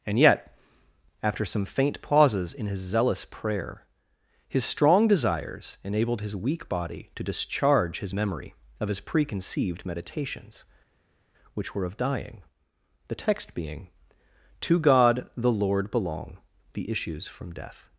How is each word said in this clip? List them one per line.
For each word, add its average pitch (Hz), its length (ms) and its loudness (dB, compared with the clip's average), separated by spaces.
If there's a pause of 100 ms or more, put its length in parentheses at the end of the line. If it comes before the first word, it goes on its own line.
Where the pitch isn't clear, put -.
And 107 140 0
yet, 135 360 4 (680)
after 107 220 0
some 101 200 -2
faint 135 360 0
pauses 113 520 4
in 104 120 -6
his 101 140 -4
zealous 101 460 0
prayer, - 600 -6 (600)
his - 180 0
strong 185 420 4
desires 110 760 0
enabled 110 380 0
his 107 140 -4
weak 120 320 -4
body 87 480 -4
to - 80 -6
discharge 98 760 0
his 98 160 -6
memory 98 420 -4 (260)
of 104 80 -2
his 104 120 -2
preconceived 104 840 -2
meditations, - 800 -8 (880)
which - 200 -4
were 95 100 -2
of 92 120 -4
dying; 123 460 -4 (640)
the - 80 -4
text - 400 -2
being, 78 360 -8 (720)
"To 170 180 4
God 127 560 6
the 120 160 2
Lord 98 400 0
belong 80 460 -4 (340)
the - 180 -6
issues 80 380 -6
from 87 240 -12
death." - 340 -12 (120)